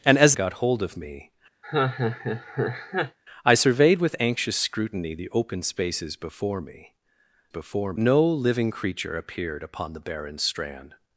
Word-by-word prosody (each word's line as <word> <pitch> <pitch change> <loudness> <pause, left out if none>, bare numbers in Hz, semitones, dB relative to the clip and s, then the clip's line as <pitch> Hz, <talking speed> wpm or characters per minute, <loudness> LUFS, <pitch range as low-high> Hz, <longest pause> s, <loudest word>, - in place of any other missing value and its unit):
And 135 0 +8
as 145 0 +9
got 95 -9 +2
hold 120 -3 0
of 90 - -6
me, 70 -1 -14 2.1
I 120 - +9
surveyed 145 - +7
with 165 -3 0
anxious 120 -1 0
scrutiny 95 -7 -2
the 90 +3 -10
open 95 -6 -2
spaces 85 -2 -2
before 100 -2 -6
me; 75 - -17 0.6
before 100 -2 -6
no 130 +7 +5
living 120 -8 +1
creature 95 -4 -5
appeared 80 -4 -7
upon 80 - -9
the 80 - -12
barren 75 -1 -9
strand. 70 -2 -3
100 Hz, 135 wpm, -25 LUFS, 80-125 Hz, 2.1 s, as